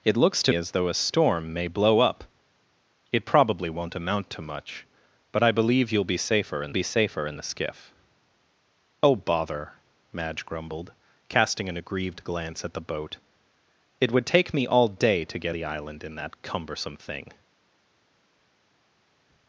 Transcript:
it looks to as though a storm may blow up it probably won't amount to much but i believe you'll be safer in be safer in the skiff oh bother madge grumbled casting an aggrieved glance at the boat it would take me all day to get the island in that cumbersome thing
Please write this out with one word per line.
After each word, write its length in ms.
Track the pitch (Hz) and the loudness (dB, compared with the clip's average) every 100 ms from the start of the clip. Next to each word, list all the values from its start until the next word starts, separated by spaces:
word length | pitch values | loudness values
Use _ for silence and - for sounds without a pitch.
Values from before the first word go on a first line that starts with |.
it 140 | 110 107 | 2 4
looks 240 | 170 - | 2 2
to 100 | - | 2
as 180 | 85 85 | 0 0
though 180 | 95 90 | -2 0
a 40 | |
storm 600 | 85 - 165 147 85 80 | -2 0 2 2 2 -2
may 120 | 82 87 | -4 -4
blow 340 | 92 107 110 | 2 4 6
up 240 | 120 - - _ _ _ _ _ _ _ _ | 4 0 -16 _ _ _ _ _ _ _ _
it 140 | 117 | -4
probably 460 | - 151 120 90 87 | 4 4 4 2 -2
won't 260 | 82 85 87 | -4 -6 -4
amount 340 | 87 101 95 | -2 -2 -4
to 120 | - | -12
much 440 | 78 73 - - - _ _ _ _ | -8 -10 -10 -18 -18 _ _ _ _
but 100 | 107 | 4
i 80 | 117 | 4
believe 400 | 110 113 127 117 | 4 2 2 2
you'll 140 | 107 | 0
be 140 | 90 90 | 0 -2
safer 440 | - 107 98 76 | 0 0 0 -6
in 120 | 73 | -4
be 140 | 95 | -4
safer 420 | - 117 107 - 76 | 0 0 0 -2 -6
in 120 | 71 | -8
the 60 | |
skiff 520 | - - - - - _ _ _ _ _ _ _ _ _ _ _ | -12 -6 -6 -6 -20 _ _ _ _ _ _ _ _ _ _ _
oh 140 | 147 117 | 4 4
bother 600 | 87 82 80 76 76 - _ _ _ | 0 -2 -2 -6 -10 -18 _ _ _
madge 320 | 87 82 76 | -8 -6 -8
grumbled 480 | - 82 80 80 87 _ _ _ _ | -8 -8 -8 -10 -12 _ _ _ _
casting 400 | 120 110 - 95 | 2 2 0 -4
an 80 | |
aggrieved 480 | 87 - 95 92 85 | -6 -6 -4 -4 -6
glance 420 | - 87 80 80 | -6 -6 -6 -8
at 80 | 87 | -8
the 80 | - | -8
boat 360 | 80 78 78 - _ _ _ _ _ _ _ _ | -6 -6 -6 -12 _ _ _ _ _ _ _ _
it 100 | 120 | 4
would 140 | 123 | 4
take 300 | 120 175 180 | 4 2 2
me 100 | 151 | -2
all 240 | 120 123 117 | 2 4 4
day 340 | 95 120 92 | 4 2 2
to 120 | 78 90 | -2 -6
get 180 | 85 | -4
the 120 | 85 | -4
island 420 | 78 76 76 76 | -4 -6 -8 -10
in 100 | 82 | -12
that 260 | 78 73 - | -10 -10 -12
cumbersome 560 | - 90 78 76 80 71 | -8 -6 -6 -8 -8 -10
thing 380 | - 71 - - _ _ _ _ _ _ _ _ _ _ _ _ _ _ _ _ _ _ _ _ | -10 -10 -12 -20 _ _ _ _ _ _ _ _ _ _ _ _ _ _ _ _ _ _ _ _